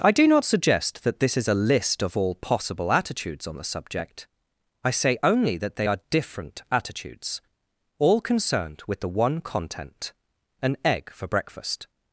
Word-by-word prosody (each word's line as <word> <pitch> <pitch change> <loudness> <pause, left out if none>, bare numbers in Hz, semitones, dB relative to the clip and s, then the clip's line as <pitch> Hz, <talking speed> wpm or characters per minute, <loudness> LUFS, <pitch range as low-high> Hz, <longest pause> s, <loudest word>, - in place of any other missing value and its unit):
I 200 - +9
do 305 +7 +7
not 305 -2 +7
suggest 215 -9 +2
that 120 -2 -1
this 130 -1 +2
is 120 - 0
a 100 -2 +2
list 115 -2 +3
of 100 -1 -2
all 95 -2 +1
possible 90 - -2
attitudes - - -1
on - - -9
the - - -12
subject; - - -7 0.6
I 125 - +3
say 125 -1 +2
only 225 +3 +3
that 105 -1 -6
they 105 - -1
are 100 -2 +1
different 160 -3 -3
attitudes, - - -3 0.6
all 200 +10 +5
concerned 105 - -1
with 100 -2 -5
the 90 - -4
one 120 - +1
content 85 - -7 0.5
"an 130 +1 +1
egg - - +1
for - - -10
breakfast." - - -4
125 Hz, 170 wpm, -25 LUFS, -, 0.6 s, I